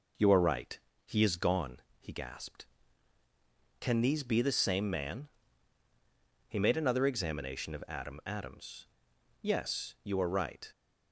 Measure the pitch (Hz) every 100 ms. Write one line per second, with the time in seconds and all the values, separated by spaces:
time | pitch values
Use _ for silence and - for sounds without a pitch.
0 | _ _ 101 98 87 64 - - _ _
1 | - 107 107 85 90 92 69 62 _ _
2 | - 80 62 62 - - - _ _ _
3 | _ _ _ _ _ _ _ _ - 117
4 | 123 151 123 113 127 - - 92 104 82
5 | 69 101 147 _ _ _ _ _ _ _
6 | _ _ _ _ _ 104 101 151 147 123
7 | 135 120 85 73 67 67 - 73 - 71
8 | - 71 - 104 65 78 - - - _
9 | _ _ _ _ 202 175 - - - -
10 | 101 95 90 95 71 - - _ _ _
11 | _